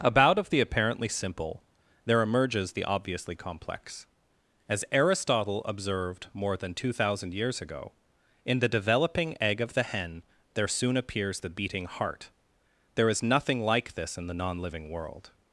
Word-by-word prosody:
About 135 - +8
of 200 - -3
the 155 - +5
apparently 115 +1 +1
simple 90 -6 -4 0.4
there 115 0 +5
emerges 110 -4 +1
the - - -2
obviously 90 -3 -3
complex. - - -10 0.6
As 105 -1 0
Aristotle 125 - +3
observed 95 -3 -4
more 100 -1 -2
than 95 -2 -7
two 125 +7 -2
thousand 100 -5 -1
years 120 +4 -1
ago, - - -10 0.5
in 125 0 +2
the 120 - +5
developing 155 - +2
egg 105 -1 +3
of 120 -1 -2
the 125 - +3
hen 85 -7 -5 0.3
there - - +1
soon 125 0 +2
appears 105 -6 -2
the 95 - -6
beating 95 +1 -4
heart! - - -6 0.6
There 115 -1 +5
is 110 0 +1
nothing 130 -1 +3
like 115 +2 +2
this 80 - -5
in 85 -1 -8
the 90 0 -7
non 90 -1 -3
living 85 -3 -8
world. 80 -1 -10
105 Hz, 160 wpm, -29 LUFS, 90-120 Hz, 0.6 s, About